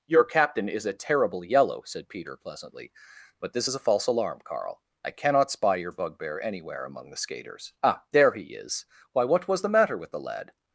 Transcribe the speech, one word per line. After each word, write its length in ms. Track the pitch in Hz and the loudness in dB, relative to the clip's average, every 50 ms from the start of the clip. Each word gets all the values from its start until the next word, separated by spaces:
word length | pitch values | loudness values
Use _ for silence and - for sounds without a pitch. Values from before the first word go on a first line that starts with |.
| _ | _
"Your 160 | _ 160 160 156 | _ 4 4 4
captain 420 | - - 160 151 - - 113 101 101 | 6 4 2 2 4 2 -2 -2 -2
is 160 | 82 107 101 | -4 -4 -4
a 80 | 104 98 | -4 -6
terrible 500 | - - - 151 139 120 98 92 90 87 | -6 -2 0 2 2 2 2 0 -6 -4
yellow," 380 | 90 120 139 135 92 - - - | 2 4 4 4 4 0 -8 -10
said 240 | - - - - _ | -10 -10 -10 -10 _
Peter 280 | - 95 82 - 67 | -10 -10 -10 -10 -14
pleasantly, 540 | _ _ - 73 - - 65 64 64 62 62 _ - - - - - - _ _ _ | _ _ -14 -14 -12 -14 -14 _ -14 -16 -16 _ -20 -20 -20 -20 -20 -20 _ _ _
"but 140 | - 92 - | -12 -6 -4
this 160 | 123 110 | -4 -4
is 80 | - 127 | -2 -4
a 60 | 135 | -2
false 280 | - 120 104 104 - | 2 2 2 2 2
alarm, 340 | - 120 117 107 87 73 - _ | 0 0 0 0 -2 -4 -8 _
Carl. 380 | - 76 53 50 50 50 _ _ _ _ _ - | -10 -8 -8 -8 -8 -10 _ _ _ _ _ -12
I 60 | 73 | -12
cannot 400 | - - - 143 143 139 139 - | -10 -2 0 2 4 4 2 2
spy 260 | - _ - 101 95 | 0 _ 2 2 2
your 140 | 92 85 87 | 2 -2 -8
bugbear 500 | 82 - 90 82 78 _ 82 76 76 92 | -6 -6 -6 -6 -6 _ -8 -8 -6 -6
anywhere 440 | - 113 101 90 80 78 71 65 65 | -6 -6 -8 -8 -10 -10 -10 -10 -10
among 260 | 67 69 62 64 69 | -10 -12 -14 -14 -12
the 60 | - | -10
skaters. 560 | - - - 65 62 - - - - - - _ _ - | -10 -8 -8 -10 -12 -12 -14 -16 -16 -18 -20 _ _ 2
Ah, 200 | 131 - - _ _ | 2 2 0 _ _
there 220 | - 147 143 127 - | 6 6 6 6 4
he 220 | 110 82 - 57 | 0 -12 -12 -14
is! 300 | 52 50 - - - - _ _ - _ _ _ | -14 -10 -8 -10 -10 -10 _ _ -20 _ _ _
Why, 100 | 127 123 | 0 2
what 240 | 127 160 180 - | 2 2 0 2
was 160 | - 190 180 | -2 -2 -2
the 80 | 190 202 | 0 2
matter 260 | 214 220 220 - 123 | 4 4 4 4 0
with 140 | 90 82 - | -8 -8 -8
the 80 | - 76 | -10 -8
lad?" 320 | 69 60 55 50 - - _ _ _ _ | -8 -8 -8 -8 -10 -14 _ _ _ _